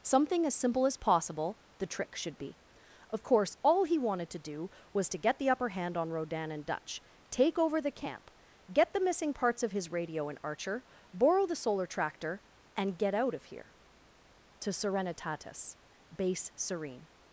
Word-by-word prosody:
Something 305 +6 +5
as 280 - +4
simple 255 +1 +3
as 270 0 +3
possible, 170 -1 +2 0.2
the - - -3
trick - - -6
should - - -5
be. - - -11 0.5
Of 220 - -5
course 215 -7 +4
all 330 +8 +7
he 340 -2 +2
wanted 195 - -1
to 175 - -7
do 155 +3 -8 0.2
was 195 -3 +3
to 185 - -3
get 230 +7 +2
the 275 -2 +2
upper 250 -1 +3
hand 175 -3 -4
on 165 -1 -2
Rodan 160 0 -4
and 150 -1 -8
Dutch, - - -5 0.3
take 290 +7 +4
over 320 -1 +3
the 290 -1 -1
camp, - - -10 0.4
get 320 +4 +5
the 400 - 0
missing 345 -5 +3
parts 240 -2 +1
of 235 - +1
his 190 -5 -3
radio 165 -4 -3
and 145 - -10
Archer, 195 +10 -5 0.3
borrow 340 - +5
the 340 - -2
solar 205 - 0
tractor, 160 +4 -3 0.4
and 195 -3 -1
get 205 -1 +1
out 240 +3 +1
of - - -12
here. - - -16 0.9
To 205 - -2
Serenitatis 180 -5 -1 0.4
Base 185 0 +1
Serene. 155 -9 -4
200 Hz, 180 wpm, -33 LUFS, 170-265 Hz, 0.9 s, all